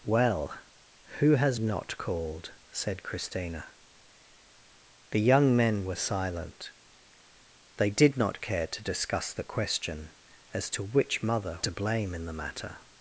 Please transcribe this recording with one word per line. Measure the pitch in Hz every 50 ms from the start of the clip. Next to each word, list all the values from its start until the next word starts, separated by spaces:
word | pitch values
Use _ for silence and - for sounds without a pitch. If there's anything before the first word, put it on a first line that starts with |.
| -
"Well, | 110 107 113 123 120 101 82 71 69 - - - - _ - - - - - - - - -
who | 147 151 151
has | 123 139 139 123
not | 117 110 110 104 90 - - -
called?" | - - - 92 85 82 80 78 82 - - - - - -
said | - - - 104 95 92 -
Christina. | - - 90 - - - 95 90 82 82 78 - - - - - - - - - - - - - - - - - - - - - - - - - - - _ - -
The | - 107
young | 107 120 127 139 143 135 123
men | 120 117 113 107 101 92
were | 92 90
silent. | - - - 110 95 92 92 87 85 80 80 - - - - - - - - - - - - _ - - - - - - - - - - - -
They | - 107 104
did | 101 - 151 143 135
not | 131 113 98 98 -
care | - - 104 85 82
to | - - - 107
discuss | - 90 - - - - 85 - - -
the | - 85
question | - - - - - - - - - 78 76 80 80 - - - - - - - - -
as | 101 - -
to | - - 98
which | 101 117 135 131 - - - -
mother | 110 117 113 101 90 82 82
to | - 92
blame | 85 - 101 107 113 113 104 92 87
in | 85 82
the | 82 80
matter. | 80 76 71 - - - 95 - - - - - -